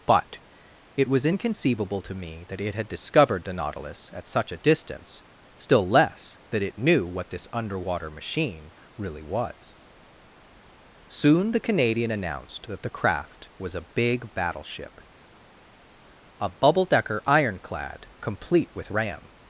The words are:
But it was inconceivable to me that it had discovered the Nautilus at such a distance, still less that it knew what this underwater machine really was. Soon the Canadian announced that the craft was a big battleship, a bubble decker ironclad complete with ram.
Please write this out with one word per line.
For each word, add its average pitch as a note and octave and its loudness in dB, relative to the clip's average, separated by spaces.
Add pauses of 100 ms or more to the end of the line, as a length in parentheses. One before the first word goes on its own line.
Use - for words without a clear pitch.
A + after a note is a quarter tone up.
But - 2 (560)
it C3+ 4
was C3 2
inconceivable B2 0
to F#2+ -8
me E2+ -10
that F#2+ -8
it G2+ -4
had G#2+ -4
discovered G2+ 4
the F#2+ -6
Nautilus D2 -6
at F2 -10
such - -2
a F#2 -8
distance, - 0 (340)
still G#2+ 4
less - 2 (100)
that G#2 0
it F#2+ -6
knew B2 4
what F2+ -6
this - -8
underwater F#2 -4
machine D#2+ -6 (260)
really D#2+ -6
was. F#2+ -6 (1300)
Soon E3+ 4
the A3+ 2
Canadian A#2 2
announced E2 -6
that G2+ -10
the - -4
craft - -2
was F2+ -8
a F2 -4
big A#2+ -2
battleship, E2 -6 (1400)
a G2+ -2
bubble D#3+ 4
decker A2 2
ironclad F#2+ 0 (120)
complete B2+ 0
with F2 -10
ram. G2+ -4 (180)